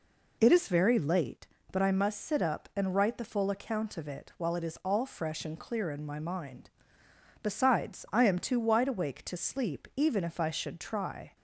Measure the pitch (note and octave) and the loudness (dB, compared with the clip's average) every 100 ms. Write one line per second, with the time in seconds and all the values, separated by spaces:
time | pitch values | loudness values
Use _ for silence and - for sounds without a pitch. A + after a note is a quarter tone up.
0 | _ _ _ _ A#3 F4 - F3 G3 A#3+ | _ _ _ _ 6 6 4 2 4 4
1 | C#3+ F3+ C3 - - _ - F#3+ G3 F#3+ | 4 2 0 -6 -20 _ -6 0 2 2
2 | G3+ - - D4 E3+ D3+ - - F#3+ F#3 | 0 -2 -4 0 0 -2 -6 -4 0 2
3 | G#3 A#3+ A3+ G#3 G3 G3 - A3 A3 - | 2 0 -4 -2 -2 -4 -4 -4 -4 -6
4 | D3+ C3+ - _ E3+ E3+ E3 - F#3 G3+ | -8 -10 -14 _ -2 -2 -4 -6 -2 -2
5 | C4 - D#3+ D#3+ D#3+ D#3 - A#3 F3+ D3 | -2 -4 -6 -4 -8 -10 -6 -4 -4 -4
6 | D3+ D3 D#3+ F#3 C#3+ B2 - _ _ _ | -6 -6 -6 -6 -8 -14 -20 _ _ _
7 | - - - - G#3+ - C4 F#3+ - - | -20 -20 -20 -6 -6 2 4 4 0 -12
8 | - G#3+ A#3+ F#3 - B3 A3+ A3 C4 G3+ | -2 4 4 4 0 0 4 2 2 0
9 | D3 - - F3 - - A3 C#3+ - - | -4 -4 -8 -6 -6 -2 -2 -4 -8 0
10 | D4+ A3 E3+ - D#3+ - - E3+ - G#3+ | 2 2 -2 -2 -2 -2 -8 -8 -6 -4
11 | E3+ - D#3 _ | -4 -8 -14 _